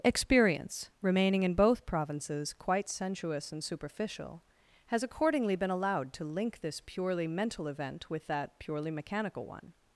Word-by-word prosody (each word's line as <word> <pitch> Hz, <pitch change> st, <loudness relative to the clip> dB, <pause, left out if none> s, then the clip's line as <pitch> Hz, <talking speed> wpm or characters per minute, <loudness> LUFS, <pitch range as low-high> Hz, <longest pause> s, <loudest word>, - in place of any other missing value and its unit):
Experience, 235 Hz, -, +5 dB
remaining 190 Hz, 0 st, +5 dB
in 180 Hz, -1 st, +3 dB
both 215 Hz, +6 st, +6 dB
provinces 150 Hz, -2 st, -3 dB
quite 190 Hz, +1 st, 0 dB
sensuous 175 Hz, -6 st, -4 dB
and 155 Hz, 0 st, -8 dB
superficial, 165 Hz, +2 st, -6 dB, 0.5 s
has 230 Hz, 0 st, +1 dB
accordingly 265 Hz, -7 st, +2 dB
been 190 Hz, 0 st, -1 dB
allowed 185 Hz, -7 st, 0 dB
to 165 Hz, -, -9 dB
link 195 Hz, +9 st, -4 dB
this 160 Hz, -3 st, -5 dB
purely 185 Hz, -3 st, -1 dB
mental 185 Hz, 0 st, -2 dB
event 145 Hz, +3 st, -7 dB
with 160 Hz, -1 st, -5 dB
that 145 Hz, -3 st, -4 dB
purely 155 Hz, 0 st, -5 dB
mechanical 195 Hz, +7 st, -4 dB
one. -, -, -15 dB
180 Hz, 145 wpm, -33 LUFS, 155-200 Hz, 0.5 s, both